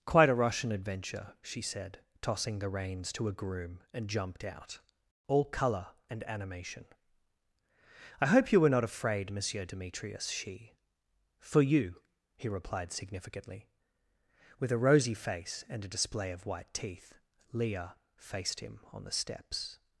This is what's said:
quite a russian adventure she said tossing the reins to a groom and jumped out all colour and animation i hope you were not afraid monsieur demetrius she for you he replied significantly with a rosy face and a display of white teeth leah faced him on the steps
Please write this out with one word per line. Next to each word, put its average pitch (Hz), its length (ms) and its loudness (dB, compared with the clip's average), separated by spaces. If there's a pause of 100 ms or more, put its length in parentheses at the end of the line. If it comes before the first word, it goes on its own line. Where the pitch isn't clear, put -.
quite 160 240 8
a 127 60 6
russian 117 360 2
adventure 95 720 -6
she - 180 -10
said 95 380 -8 (220)
tossing 107 360 -2
the 98 120 -2
reins 95 440 -4
to 113 140 -2
a 101 60 -2
groom 90 500 -6 (100)
and 113 160 -6
jumped 98 340 -4
out - 360 -12 (480)
all 143 180 4
colour 107 480 -2 (160)
and 113 140 -6
animation 95 600 -8 (1300)
i 139 60 4
hope 240 260 6
you 202 80 10
were 156 100 10
not 127 140 6
afraid 104 480 -2
monsieur 101 320 -4
demetrius 95 640 -8
she 104 440 -10 (640)
for - 240 4
you 135 400 2 (340)
he - 140 -6
replied 92 420 -6
significantly 98 760 -10 (920)
with 127 120 -2
a 120 60 2
rosy 127 360 8
face 95 560 -6
and 113 160 -8
a 95 100 -10
display 98 360 -2
of 90 160 -8
white 90 260 -8
teeth - 460 -10 (320)
leah 104 440 -4 (220)
faced - 420 -6
him 110 320 -14
on 104 120 -12
the - 80 -10
steps - 680 -6 (240)